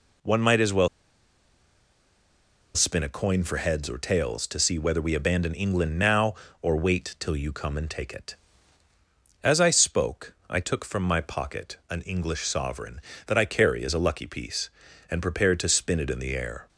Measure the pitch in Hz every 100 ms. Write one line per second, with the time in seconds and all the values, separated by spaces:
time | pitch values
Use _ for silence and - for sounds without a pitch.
0 | _ _ - 113 113 113 107 95 90 _
1 | _ _ _ _ _ _ _ _ _ _
2 | _ _ _ _ _ _ _ - - 87
3 | 73 - 101 92 85 76 87 78 71 62
4 | - 92 64 57 - - - 85 85 80
5 | 80 76 78 87 85 85 98 90 80 80
6 | 104 107 110 - - _ 85 78 90 90
7 | - - - 73 73 71 76 73 78 -
8 | 64 - - - _ _ _ _ _ _
9 | _ _ _ _ 123 156 175 - - -
10 | 62 - - _ - 92 - - - 104
11 | 90 82 - - 65 50 - - _ 85
12 | 80 92 82 78 - - 65 62 57 60
13 | - - - 110 110 - 101 58 64 85
14 | 85 - - - 58 - - _ - -
15 | - 85 90 80 98 90 87 - - 85
16 | 67 62 65 65 60 58 -